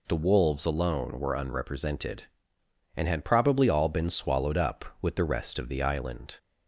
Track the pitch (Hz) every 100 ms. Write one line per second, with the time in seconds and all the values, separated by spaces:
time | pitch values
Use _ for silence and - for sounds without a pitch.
0 | - 85 85 101 82 71 82 78 87 76
1 | 62 64 69 67 67 64 - 69 76 73
2 | - - - _ _ _ _ _ _ -
3 | 82 82 - 117 123 135 127 76 78 82
4 | 82 - - 67 69 78 71 - - -
5 | 85 - 82 58 - - 62 67 67 71
6 | 64 57 57 - _ _